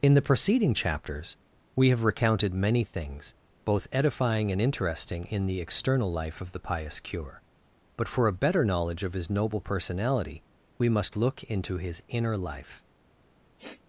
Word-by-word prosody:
IN 140 0 +8
the 140 - +8
preceding 175 - +4
chapters 75 -5 -3 0.4
we 130 0 +6
have 125 -3 +3
recounted 110 -3 +3
many 105 +5 +2
things 75 -8 -9 0.3
both 105 -2 0
edifying 125 -7 +1
and 95 - -1
interesting 90 - -1
in 100 -1 -3
the 95 -1 -2
external 120 +4 +2
life 80 0 -5
of 90 -1 -10
the 90 - -7
pious 80 -4 -3
cure. - - -9 0.5
But - - -1
for 125 -2 +1
a 110 - +3
better 150 - +2
knowledge 85 -2 -1
of 95 -2 -3
his 90 -4 -4
noble 105 0 -1
personality 95 - -1 0.4
we 120 - +3
must 105 -1 +2
look 120 +5 0
into 95 -3 -3
his 85 -1 -5
inner 115 -2 -1
life. 90 -7 -8
100 Hz, 160 wpm, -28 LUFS, 90-120 Hz, 0.5 s, IN